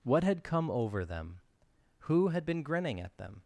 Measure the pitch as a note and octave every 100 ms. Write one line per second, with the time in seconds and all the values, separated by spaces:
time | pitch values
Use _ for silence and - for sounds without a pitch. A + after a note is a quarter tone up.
0 | B2 D3+ F#3 F#3 - E3 E3 B2 A2+ G2+
1 | E2+ E2+ E2 F2 _ _ _ _ _ _
2 | - E3+ F#3+ E3+ D#3+ E3 C#3+ E3+ F3 F#2
3 | F2+ - F#2 F#2+